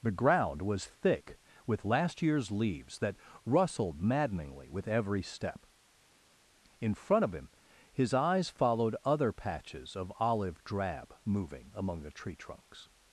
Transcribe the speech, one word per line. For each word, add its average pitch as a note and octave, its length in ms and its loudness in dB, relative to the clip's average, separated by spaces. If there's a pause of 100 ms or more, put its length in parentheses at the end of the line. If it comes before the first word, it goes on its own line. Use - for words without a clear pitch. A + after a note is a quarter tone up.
The A2+ 80 2
ground G2 520 2
was G2+ 240 -2
thick - 500 0 (300)
with A2 180 0
last C#3 380 2
year's D3+ 260 2
leaves G2+ 500 -2
that G2+ 180 -2 (280)
rustled A#2 560 2
maddeningly F2+ 680 0
with E2 200 -6
every G2+ 340 2
step. - 440 -6 (1160)
In A2 120 2
front G#3 300 2
of G2+ 100 -2
him C2+ 160 -10 (400)
his B2 220 0
eyes E3+ 380 2
followed A#2 460 2 (100)
other C#3+ 260 2
patches - 640 -8
of F#2+ 240 -6
olive G#2+ 460 0
drab F#2+ 580 -4
moving F#2+ 500 -2
among F#2 280 -6
the D2+ 100 -10
tree - 240 -10
trunks. - 540 -18 (220)